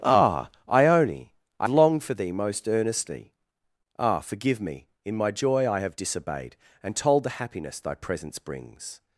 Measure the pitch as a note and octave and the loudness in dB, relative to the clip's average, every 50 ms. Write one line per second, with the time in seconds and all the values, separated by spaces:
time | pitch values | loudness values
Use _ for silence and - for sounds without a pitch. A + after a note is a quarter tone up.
0 | - B2+ C3 - E3 A2 E2+ C#2 A#1+ - _ _ _ - A#2 C3 C#3 D#3 E3+ E3+ | 4 6 6 6 6 6 2 -2 -6 -10 _ _ _ 2 4 6 6 6 6 4
1 | D#3 G#2+ D2+ C2 B1+ _ _ _ _ _ _ _ - A2 C3 D3+ D#3 D#3+ D#3+ D3+ | 4 2 -2 -8 -12 _ _ _ _ _ _ _ 0 2 6 6 6 6 6 0
2 | - - C3 G2 G2 F2 F2+ G2 G#2 G#2 G#2 - - A2 A2 A2 A2 A2+ A2+ - | -2 -6 -4 -4 -4 -4 -4 -2 -4 -4 -4 -4 -2 0 0 0 0 0 -2 -4
3 | - - D2+ A#1+ G#1 _ _ _ _ _ _ _ _ _ _ _ _ _ _ - | -6 -8 -10 -12 -14 _ _ _ _ _ _ _ _ _ _ _ _ _ _ -2
4 | A#2+ A#2 G2 D#2+ - - A2 G2+ A#2+ C3+ C3 G#2+ G#2 E2 C#2+ C2+ _ _ _ _ | 0 0 0 0 -2 -8 -10 -4 -2 -2 -2 -2 -4 -8 -8 -10 _ _ _ _
5 | _ G2 G#2+ A2 G#2+ G#2 G2+ - C#3 C3+ C3 C3 C3 A#2+ G2+ F#2+ G2 F#2 E2 - | _ -8 -4 -2 -2 -2 -2 -2 -2 0 0 2 0 0 0 -2 -2 -4 -6 -6
6 | F#2+ - - F2+ D2 - D2+ C#2 B1+ A#1+ - _ _ _ _ _ - F#2+ G#2 - | -8 -6 -6 -6 -6 -6 -8 -8 -10 -12 -16 _ _ _ _ _ -10 -8 -8 -2
7 | - D3 C#3+ C#3+ B2 B2+ - - B2 A2+ - F#2 D#2 C#2 - - - D#2 C#2+ _ | 2 2 2 2 2 -2 -6 -6 -10 -8 -8 -10 -10 -10 -12 -8 -8 -8 -8 _
8 | - - F2+ D2+ D#2+ D2 - - _ C#2+ C#2 C2 B1 A1+ A1+ - - - - - | -6 -6 -6 -6 -6 -12 -14 -12 _ -10 -12 -12 -12 -16 -18 -18 -18 -18 -18 -20
9 | _ _ _ | _ _ _